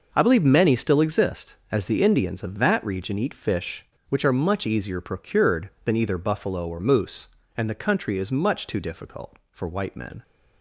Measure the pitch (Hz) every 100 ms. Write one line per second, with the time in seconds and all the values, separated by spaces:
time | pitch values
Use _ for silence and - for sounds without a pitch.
0 | _ - 185 254 143 139 185 123 - 143
1 | 156 156 135 - - - _ 107 98 101
2 | 202 180 90 92 92 98 131 214 107 92
3 | - 101 131 - - 87 - - _ _
4 | _ 139 147 127 165 202 110 110 98 90
5 | - 92 - 208 160 82 95 _ - 113
6 | 107 90 98 101 98 92 85 85 104 131
7 | 87 - - _ _ - 110 107 - 196
8 | - 95 98 135 196 - - 104 82 78
9 | - - - _ _ - 87 90 98 -
10 | 60 - - _ _ _